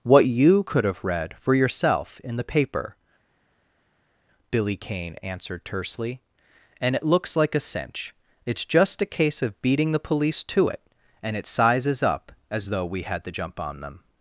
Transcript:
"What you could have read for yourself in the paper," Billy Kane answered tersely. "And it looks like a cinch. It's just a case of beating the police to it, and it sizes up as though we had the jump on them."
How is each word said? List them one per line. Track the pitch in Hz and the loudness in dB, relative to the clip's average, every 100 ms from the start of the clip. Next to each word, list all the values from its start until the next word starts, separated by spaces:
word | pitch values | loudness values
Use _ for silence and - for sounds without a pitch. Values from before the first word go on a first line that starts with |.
"What | 120 135 | 8 6
you | 127 117 147 196 | 6 6 6 6
could | 190 143 | 2 0
have | 104 92 | 0 -2
read | 95 87 80 - | -4 -4 -6 -6
for | - | 0
yourself | 135 131 - 160 85 - - | 2 2 2 0 0 -4 -14
in | 123 120 | -8 -8
the | |
paper," | - 156 135 76 - _ _ _ _ _ _ _ _ _ _ _ _ _ _ _ _ | -2 0 0 -4 -8 _ _ _ _ _ _ _ _ _ _ _ _ _ _ _ _
Billy | 117 104 101 | -2 0 -4
Kane | - 98 85 85 | -6 -8 -8 -10
answered | 95 92 - 87 | -10 -10 -8 -10
tersely. | - 98 87 - 117 127 _ _ _ _ _ _ | -6 -6 -4 -4 -6 -8 _ _ _ _ _ _
"And | 127 | -2
it | 131 | 0
looks | 156 175 - | 2 2 2
like | 160 156 | 0 2
a | 151 | 2
cinch. | - 90 69 - - _ _ _ | 0 -2 -6 -12 -14 _ _ _
It's | - 117 | -8 -6
just | - 165 190 - | 2 4 4 0
a | |
case | 196 - 151 - | -4 0 0 0
of | 120 - | -4 -2
beating | 127 139 156 | 0 2 2
the | 156 | 0
police | - 151 151 - | 0 0 0 -2
to | - - 156 | -2 2 2
it, | - _ _ _ _ | -2 _ _ _ _
and | 113 | -6
it | 107 - | -4 -2
sizes | - 113 123 135 139 | 2 4 4 0 2
up | 110 71 - - _ | 0 0 -8 -20 _
as | 110 98 | -6 -2
though | 101 | -2
we | 90 92 | -2 -6
had | 85 90 | -6 -6
the | 92 | -6
jump | 87 85 - | -8 -8 -6
on | 78 71 | -8 -8
them." | 71 71 _ _ | -12 -14 _ _